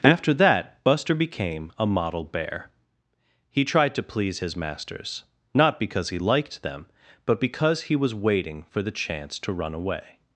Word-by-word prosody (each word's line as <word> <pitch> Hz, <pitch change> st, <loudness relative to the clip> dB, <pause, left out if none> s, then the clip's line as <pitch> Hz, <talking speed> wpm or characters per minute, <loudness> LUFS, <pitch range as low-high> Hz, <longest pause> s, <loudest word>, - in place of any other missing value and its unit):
After 150 Hz, +3 st, +7 dB
that 190 Hz, +4 st, +4 dB
Buster 140 Hz, +4 st, +4 dB
became 95 Hz, -, -3 dB
a 110 Hz, -, +1 dB
model 85 Hz, -5 st, 0 dB
bear. 80 Hz, -, -6 dB, 0.8 s
He 140 Hz, 0 st, +3 dB
tried 150 Hz, -1 st, +4 dB
to -, -, -1 dB
please 100 Hz, -4 st, -3 dB
his 85 Hz, -3 st, -4 dB
masters, 75 Hz, -4 st, -7 dB, 0.3 s
not -, -, +6 dB
because -, -, -2 dB
he 90 Hz, -, -4 dB
liked 115 Hz, +11 st, +1 dB
them, -, -, -8 dB, 0.4 s
but -, -, +2 dB
because 155 Hz, +5 st, +1 dB
he 155 Hz, -, 0 dB
was 135 Hz, -4 st, +1 dB
waiting 95 Hz, -7 st, -1 dB
for 105 Hz, -, -2 dB
the 110 Hz, -, -4 dB
chance 75 Hz, -7 st, -5 dB
to 100 Hz, -, -4 dB
run 80 Hz, -3 st, -4 dB
away. 90 Hz, +4 st, -6 dB
105 Hz, 170 wpm, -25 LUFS, 85-140 Hz, 0.8 s, After